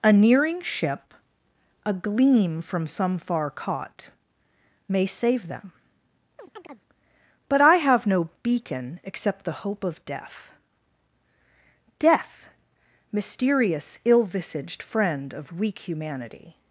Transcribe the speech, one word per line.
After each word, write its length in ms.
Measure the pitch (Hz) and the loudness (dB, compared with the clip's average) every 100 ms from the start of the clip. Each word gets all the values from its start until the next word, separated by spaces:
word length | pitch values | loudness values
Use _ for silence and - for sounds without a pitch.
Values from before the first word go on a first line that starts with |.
A 80 | 214 | 6
nearing 520 | 208 214 254 311 349 | 6 8 6 2 -4
ship, 500 | - - 147 143 _ - _ _ _ _ _ _ | -8 -4 -4 -4 _ -20 _ _ _ _ _ _
a 80 | 214 | -6
gleam 680 | 190 208 214 269 247 180 160 | -4 -4 2 4 4 2 -2
from 260 | - 175 160 | -6 -4 -4
some 320 | - 185 180 | -2 -2 -2
far 320 | - 170 147 | -2 -4 -2
cot, 580 | - - 143 - - - _ _ _ _ _ _ _ - | -6 -6 -6 -8 -16 -20 _ _ _ _ _ _ _ -4
may 160 | 190 | -2
save 420 | 190 - 233 254 175 | -2 0 0 0 -4
them; 260 | 120 190 _ _ _ _ _ _ - 427 415 330 247 _ _ _ _ _ _ _ | -14 -14 _ _ _ _ _ _ -20 -20 -20 -20 -20 _ _ _ _ _ _ _
but 120 | 277 | 4
I 160 | 285 349 | 6 6
have 300 | 285 240 208 | 4 2 4
no 220 | 190 165 _ | 0 0 _
beacon 580 | 233 240 - 131 123 170 | -2 -2 -4 -8 -8 -10
except 400 | 196 - 208 - | -12 -4 -4 -4
the 240 | - 147 202 | -8 -6 -8
hope 160 | 208 | -6
of 220 | 185 156 | -6 -8
death. 480 | - 139 - - - _ _ _ _ _ _ _ _ _ _ _ _ _ _ _ | -12 -12 -12 -20 -20 _ _ _ _ _ _ _ _ _ _ _ _ _ _ _
Death! 480 | 302 311 - - - _ _ _ _ _ _ | 4 4 0 -20 -20 _ _ _ _ _ _
mysterious, 880 | 208 - - 254 277 220 151 - - | -6 -6 -2 2 2 2 0 -6 -4
ill 180 | 240 240 | 4 4
visaged 600 | 202 190 - 151 151 - | 4 -4 -6 -8 -10 -14
friend 500 | - 220 196 143 139 | -6 -2 0 -2 -6
of 260 | 135 147 170 | -12 -12 -4
weak 200 | 214 - | -4 -4
humanity! 760 | - 160 156 135 120 - - _ _ | -8 -8 -6 -8 -10 -14 -20 _ _